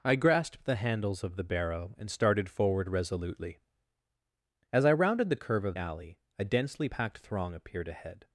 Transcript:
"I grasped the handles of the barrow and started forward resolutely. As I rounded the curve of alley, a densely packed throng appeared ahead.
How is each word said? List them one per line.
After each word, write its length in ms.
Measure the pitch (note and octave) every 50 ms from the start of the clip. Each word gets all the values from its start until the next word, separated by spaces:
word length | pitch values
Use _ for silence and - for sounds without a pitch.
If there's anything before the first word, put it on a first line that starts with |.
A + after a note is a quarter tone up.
| _
"I 120 | C3 C3+
grasped 500 | C3+ D#3 E3 D#3+ E3 D#3+ - - - -
the 120 | - C3
handles 460 | G2+ A2 A#2+ A2+ A2 G#2 G2+ G2 F#2 -
of 120 | F#2 F2
the 80 | G2 F#2
barrow 500 | F2 F#2 F2 F2 E2 E2 E2+ F2 F#2+ G#2+
and 120 | - A2 G#2
started 400 | - - A#2 G#2+ G2+ G#2 G2 F#2
forward 400 | - - G#2 G2+ F#2+ F#2+ F#2 F#2
resolutely. 680 | F#2 F#2 F2+ - F#2+ F2+ F2 F2 - - E2+ E2+ - _ _ _ _ _ _ _ _ _ _ _ _ _ _ _ _ _ _ _ _ _ _ _ -
As 120 | B2+ C3+
I 80 | D3 D#3
rounded 360 | D3+ F3+ G3 A#3 A#3 A#3+ F#3
the 140 | D3+ - -
curve 220 | - A2+ G#2 G2
of 100 | G2+ F2+
alley, 420 | F#2 F2+ E2+ D#2 E2 D#2+ E2 D#2+ _ _ _ _
a 80 | - G2+
densely 440 | G2 B2+ B2 C3+ C#3+ - - D#3
packed 320 | C3 - - A#2 G#2+ - -
throng 360 | - - A2 G2 F2+ F2 E2+
appeared 340 | D#2+ _ - - F2+ E2+ E2+
ahead. 360 | E2 - - D#2+ - G2+ - _